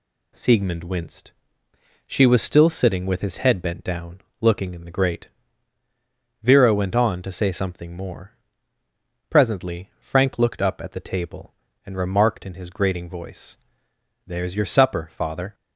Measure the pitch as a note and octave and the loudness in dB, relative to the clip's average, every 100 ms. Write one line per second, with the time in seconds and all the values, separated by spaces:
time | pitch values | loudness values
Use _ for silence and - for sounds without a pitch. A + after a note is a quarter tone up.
0 | _ _ _ - - A2+ G2 E2+ F2 F#2 | _ _ _ -6 2 2 2 -6 -4 -6
1 | E2+ - - _ _ _ _ _ _ _ | -6 -14 -20 _ _ _ _ _ _ _
2 | _ - B2+ B2 - D3+ E3 - A#2+ F#2 | _ 4 6 6 4 4 4 4 0 2
3 | F#2 F#2 G2 - C3 G2+ F2 F2 - F2 | -2 -2 -4 -2 0 0 -2 -6 -6 -6
4 | E2+ F2+ _ _ A2+ G#2 F#2 F2 E2+ F2+ | -8 -16 _ _ 0 0 -4 -8 -10 0
5 | F#2 E2+ - _ _ _ _ _ _ _ | 0 0 -12 _ _ _ _ _ _ _
6 | _ _ _ _ A2 C#3 A#2+ G#2 G2 A#2 | _ _ _ _ 4 6 6 4 0 0
7 | A#2+ F2+ G2 - G2+ F2+ F#2 - E2+ F2 | 0 -2 -8 -2 -2 -2 -6 -6 -12 -8
8 | F#2+ - G2 _ _ _ _ _ _ _ | -8 -10 -16 _ _ _ _ _ _ _
9 | _ _ _ D3+ A#2+ G2 F#2+ F2 F#2+ _ | _ _ _ 2 2 0 -6 -8 -12 _
10 | _ C3 C3+ - A#2+ - G2 - E2+ F#2+ | _ 0 0 2 0 2 -2 -2 -10 -10
11 | - F#2 E2+ F2 - _ _ _ - F#2+ | -6 -6 -6 -10 -16 _ _ _ -10 -6
12 | F#2 G2 A2 - G2 F#2 F2 - G2 F2 | -2 2 2 0 -14 -12 -12 -2 0 0
13 | F2 F2 - - - - _ _ _ _ | -8 -10 -12 -14 -18 -20 _ _ _ _
14 | _ _ - F2 F2+ G2 G2+ - C3+ F2+ | _ _ -8 -6 -4 -2 0 4 4 2
15 | D#2+ _ D#2+ D#2+ F#2+ _ _ | -8 _ -6 -4 -10 _ _